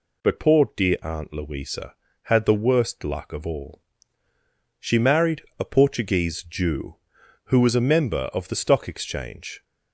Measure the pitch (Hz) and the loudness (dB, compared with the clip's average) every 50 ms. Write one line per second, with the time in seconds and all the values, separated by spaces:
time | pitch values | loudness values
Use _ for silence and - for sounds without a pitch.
0 | _ _ _ _ _ 107 92 _ - 156 160 156 139 113 _ - 95 92 87 - | _ _ _ _ _ -2 -2 _ 2 4 6 6 4 2 _ 0 2 2 2 0
1 | - 82 80 78 76 - 76 76 76 71 73 69 67 - - - - - _ _ | -2 -8 -8 -8 -8 -8 -8 -8 -8 -6 -8 -8 -8 -8 -10 -10 -10 -12 _ _
2 | _ _ _ _ _ - 117 113 107 113 107 104 107 123 127 123 117 - - _ | _ _ _ _ _ 0 0 2 4 2 2 2 2 2 2 2 0 -2 -6 _
3 | - 76 71 73 - _ 78 78 76 82 80 73 69 71 73 _ _ _ _ _ | -6 -6 -6 -6 -8 _ -12 -8 -6 -6 -8 -8 -10 -12 -18 _ _ _ _ _
4 | _ _ _ _ _ _ _ _ _ _ _ _ _ _ _ _ - - 120 113 | _ _ _ _ _ _ _ _ _ _ _ _ _ _ _ _ -4 0 0 2
5 | 117 131 147 160 170 165 160 - - _ _ _ - _ - - 143 143 - - | 4 4 2 2 2 0 -2 -6 -10 _ _ _ -10 _ 4 4 4 4 2 -4
6 | 110 - 98 90 85 82 82 - - - - - 90 85 76 67 - - - _ | -2 0 0 0 0 -2 -4 -8 -14 -14 -4 -2 -2 0 0 -2 -6 -10 -14 _
7 | _ _ _ _ _ _ _ _ _ - 131 123 123 123 113 123 120 135 156 170 | _ _ _ _ _ _ _ _ _ 2 2 4 4 4 2 2 2 2 2 2
8 | 156 107 82 69 65 - - 95 92 - - - - - 139 - - - 87 - | 2 0 -2 -4 -4 -4 -4 -6 -6 -4 -8 -6 2 2 2 2 2 -10 -10 -10
9 | - - - 73 64 58 52 - - - - - _ _ _ _ _ _ | -10 -8 -8 -8 -8 -10 -12 -14 -14 -16 -16 -16 _ _ _ _ _ _